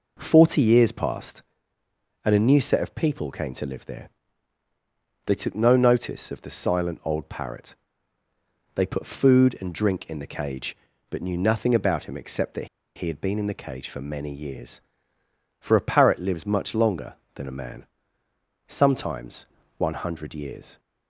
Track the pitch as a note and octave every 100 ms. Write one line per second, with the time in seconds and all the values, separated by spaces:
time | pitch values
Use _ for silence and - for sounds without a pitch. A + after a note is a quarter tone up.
0 | _ _ - D#3+ D#3+ - A2 A#2 A2+ -
1 | C#2 G#1+ - - _ _ _ _ _ _
2 | _ _ A2 G#2 A2+ C#3+ - - E2+ -
3 | D#3 C#3 C#2+ - D2 B1+ C#2+ B1+ - A#1
4 | - _ _ _ _ _ _ _ _ _
5 | _ _ - G2+ - - A#2 B2+ B2 B2
6 | - G#2+ - - - - A2 F2+ F2 E2
7 | - D#2 - - C2 A1+ - - _ _
8 | _ _ _ _ _ _ _ - F#2+ -
9 | - - C3+ B2+ B2+ - F#2 E2 G#2+ F#2
10 | - D#2 C#2+ - D2 C2 - - _ _
11 | _ D#2+ F#2 F2 G2 A2+ B2 A#2 F#2+ D#2
12 | - C#2 - - - - - _ _ -
13 | E2+ D2+ F#2+ G#2 G2+ G2+ - C2 - C#2
14 | C#2+ D2 D2 C#2+ D2 B1+ A#1+ - _ _
15 | _ _ _ _ _ _ - G#2+ - -
16 | B2+ D2 F2+ E2+ G2 G2+ - A2 A2+ E2
17 | B1 - _ - C2+ C2+ B1 A1+ - _
18 | _ _ _ _ _ _ _ - C#3 C3
19 | E2+ B1+ A#1+ - - _ _ _ E2+ D#2
20 | F2 E2 D2+ D#2 C#2+ G1+ - - _ _